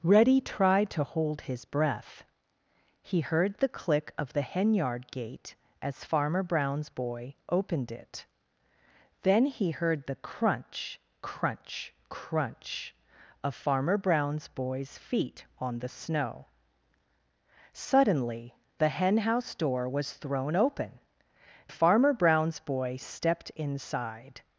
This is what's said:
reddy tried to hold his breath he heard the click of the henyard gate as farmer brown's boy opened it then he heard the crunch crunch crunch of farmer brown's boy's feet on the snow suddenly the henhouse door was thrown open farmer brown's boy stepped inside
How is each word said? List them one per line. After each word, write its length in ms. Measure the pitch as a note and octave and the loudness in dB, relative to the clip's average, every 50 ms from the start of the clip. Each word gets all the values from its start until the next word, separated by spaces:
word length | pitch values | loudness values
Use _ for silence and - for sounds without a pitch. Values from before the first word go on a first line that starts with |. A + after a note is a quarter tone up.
| - | 6
reddy 380 | E3 G3+ G#3 A#3 B3+ C4 C4+ | 6 6 8 8 8 6 4
tried 480 | B3+ - - - G3 F#3 F#3+ G3 G#3+ G3+ | 2 -2 -2 2 4 4 4 4 2 0
to 120 | - D#3+ C#3+ | 0 -2 -2
hold 380 | - - D#3+ D#3+ D3+ D3+ D3 | -2 0 -2 0 0 -2 -6
his 220 | - - B2+ B2 - | -6 -8 -8 -8 -8
breath 600 | _ - C#3+ D#3 D3 A2 A2+ - - - - - _ _ _ _ _ _ _ _ _ _ _ _ _ _ _ _ | _ 0 0 2 2 0 -4 -8 -16 -20 -20 -20 _ _ _ _ _ _ _ _ _ _ _ _ _ _ _ _
he 160 | - - F3 | -2 -2 0
heard 400 | C#3 - E3 D#3+ F3+ G3+ G3+ - | 0 0 0 0 0 0 0 -2
the 80 | C4+ | -2
click 460 | B3+ - - - - D3+ D3+ - - - | -2 -2 -6 0 0 0 0 0 -4 -8
of 160 | - D3+ - - | -8 -8 -4 -4
the 80 | D3 | -4
henyard 720 | C3+ - - F3+ G3+ A3 A3 G3 D3+ B2+ A#2+ B2 B2+ - | -4 -2 -4 -2 0 2 2 2 0 -2 -4 -6 -8 -10
gate 420 | - C3 A#2+ A2 C3 - _ - - _ _ _ _ _ | -8 -8 -8 -8 -10 -14 _ -20 -20 _ _ _ _ _
as 240 | - C#3+ C3+ - - | -8 -8 -8 -8 -6
farmer 380 | - - D3+ C#3+ D3 E3 F#3+ | -2 0 0 2 2 0 -2
brown's 480 | F#3+ E3+ F3+ D3+ C#3 C#3 C#3 D3 D3 - | -2 0 0 0 0 0 -2 -4 -6 -6
boy 460 | _ - B2+ A#2+ A#2+ A#2+ A#2+ C3 - _ _ - | _ -6 -4 -4 -6 -8 -10 -12 -14 _ _ -2
opened 420 | F3 F3+ G3 - F3 C#3+ B2 - | -2 -2 0 0 -2 -2 -2 -4
it 340 | A2+ A2+ - _ - - - _ _ _ _ _ _ _ _ _ _ _ _ _ _ _ _ _ _ _ - | -8 -12 -14 _ -18 -18 -18 _ _ _ _ _ _ _ _ _ _ _ _ _ _ _ _ _ _ _ 2
then 220 | F#3+ F#3+ A3 C4 | 4 4 4 4
he 240 | C#4+ C4+ - G3+ E3+ | 2 0 -2 -2 -2
heard 380 | D#3 - F3 E3 E3 D3 C#3 | 0 0 0 0 0 -2 -4
the 100 | - C3 | -8 -8
crunch 840 | _ - - - - A3+ G#3 C#3 A#2 - _ - - - - - - _ _ _ _ | _ -10 -14 -6 0 0 0 0 0 -6 _ -10 -10 -10 -10 -12 -16 _ _ _ _
crunch 720 | - - - - - C#3+ A2+ - _ - - - - - _ _ _ _ | -12 -12 -6 -4 -4 -4 -4 -6 _ -14 -12 -12 -12 -14 _ _ _ _
crunch 840 | - - - - D#3+ D#3+ C#3 A#2 B2+ _ - - - - - - _ _ _ _ _ - - - - _ - | -14 -14 -8 -2 -2 -2 -2 -2 -6 _ -14 -12 -10 -10 -12 -14 _ _ _ _ _ -20 -20 -20 -18 _ -6
of 100 | C#3+ C3+ | -6 -6
farmer 420 | - - D3 C#3 C3+ C3+ D#3+ G3 | -2 0 0 0 2 2 0 0
brown's 520 | G#3 G3 F#3+ E3 D3+ C#3+ C#3+ D3 D3+ - | 0 2 2 2 4 2 0 -2 -4 -6
boy's 500 | - _ - B2+ B2+ C3 C3+ C3+ - - | -8 _ -6 -4 -4 -4 -4 -6 -10 -12
feet 480 | - - - - A3+ C#3 A#2+ _ - - _ _ _ | -20 -6 -2 0 0 0 -2 _ -16 -20 _ _ _
on 180 | C3+ B2+ A#2+ | -6 -4 -4
the 120 | A#2+ B2 B2 | -4 -6 -8
snow 580 | - - - - D#3+ D3+ C3 A#2 - C3+ C#3 _ _ _ _ _ _ _ _ _ _ _ _ _ _ _ _ _ _ _ _ _ _ - - _ | -10 -10 -6 -4 -2 -2 -2 -4 -6 -12 -18 _ _ _ _ _ _ _ _ _ _ _ _ _ _ _ _ _ _ _ _ _ _ -20 -20 _
suddenly 840 | _ - - - - C4+ C#4 A#3 E3+ C#3 B2 A#2+ A2+ A#2 A#2 A#2+ _ _ _ _ _ _ | _ -16 -2 4 6 6 6 6 4 2 0 -2 -4 -8 -10 -14 _ _ _ _ _ _
the 100 | D#3 D3+ | 0 0
henhouse 640 | C#3 D3 F#3 F#3 G3+ A3+ G3+ A3+ A3+ B3 A#3+ - - | 2 0 2 2 2 2 2 2 0 0 -2 -4 -6
door 340 | - E3 C#3+ B2+ B2 B2 | -2 -2 0 0 0 -2
was 260 | B2+ C3 C#3+ D3 - - | -2 -2 -2 -4 -4 -10
thrown 420 | - - C3+ C#3 C3+ C3 D3 D#3+ | -10 -6 -4 -2 -2 -2 0 2
open 380 | F3+ A3 C#4+ - - B2 G2+ - - _ _ _ _ _ _ _ _ _ - - - _ - | 2 2 2 0 -4 -8 -8 -8 -20 _ _ _ _ _ _ _ _ _ -20 -20 -20 _ -20
farmer 400 | - - E3 E3+ G3 A3+ C4 D4 | 0 2 4 6 6 6 4 4
brown's 480 | C#4 G#3+ F3+ E3 D#3+ D#3 D#3 E3 D#3+ - | 2 4 4 6 6 6 2 0 -2 -6
boy 380 | _ - C3+ C3 C3 B2+ B2+ | _ -4 -2 -2 -2 -4 -4
stepped 520 | C3 - - - - - E3 E3+ - - - - | -8 -10 -14 -10 0 0 0 0 0 -4 -16 -8
inside 880 | - D3+ C#3+ C#3 C#3 - - - C3 A#2+ A2+ A2 A2 B2+ C3+ B2+ - _ _ _ | -6 -4 -4 -4 -6 -6 -4 -4 -4 -4 -6 -8 -12 -16 -18 -20 -20 _ _ _